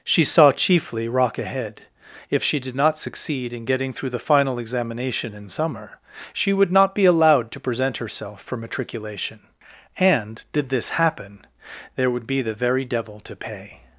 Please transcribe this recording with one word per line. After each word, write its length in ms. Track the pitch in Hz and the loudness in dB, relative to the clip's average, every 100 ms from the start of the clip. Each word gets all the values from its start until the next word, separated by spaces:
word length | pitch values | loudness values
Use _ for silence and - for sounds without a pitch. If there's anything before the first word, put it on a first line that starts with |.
She 200 | - - | 0 2
saw 280 | 147 - 147 | 4 8 8
chiefly 560 | - - 180 - 113 113 | 6 2 2 0 -6 -2
rock 300 | 127 123 - | 0 0 -2
ahead. 460 | 98 131 110 110 - _ - - - | -6 -6 -8 -10 -20 _ -20 -20 -4
If 140 | 143 | -2
she 160 | - 143 | 0 -2
did 180 | 127 123 | -4 2
not 220 | 151 - | 2 2
succeed 540 | - - - 139 123 | -2 -2 -2 -2 -4
in 140 | 120 117 | -6 -2
getting 260 | 131 135 | 0 -2
through 180 | 127 131 | -4 -4
the 100 | 120 | -4
final 380 | - 143 139 123 | 4 4 4 -2
examination 760 | 113 123 117 117 127 - 113 | -2 -2 -2 -4 -4 -4 -6
in 160 | 104 101 | -10 -6
summer, 500 | - 160 107 107 - _ - - | -2 -2 -4 -12 -18 _ -20 -12
she 200 | - - | -4 0
would 180 | 196 185 | 2 4
not 240 | 190 196 208 | 4 2 4
be 100 | 185 | 4
allowed 460 | 165 160 139 110 | 6 6 6 2
to 80 | 127 | -6
present 380 | - 117 131 - | -4 0 -2 -2
herself 440 | 110 - 101 101 | -6 -6 -6 -12
for 140 | - 120 | -10 -8
matriculation, 840 | 113 - 120 117 107 101 - 110 _ _ - - _ - | -6 -6 -6 -6 -8 -6 -8 -10 _ _ -20 -20 _ 0
and, 440 | 185 135 107 110 - | 2 2 -2 -14 -4
did 180 | 147 131 | -4 0
this 200 | 127 - | 0 0
happen, 500 | - 165 - 101 101 _ _ - - - - | 2 0 0 -16 -16 _ _ -20 -18 -12 -2
there 140 | 127 | 0
would 160 | 120 113 | 0 -2
be 160 | 135 | -2
the 120 | 113 | -2
very 320 | 107 123 131 127 | -2 0 0 0
devil 340 | 120 110 104 | -4 -4 -14
to 140 | - 101 | -14 -12
pay. 440 | 117 101 101 - _ | -10 -10 -14 -20 _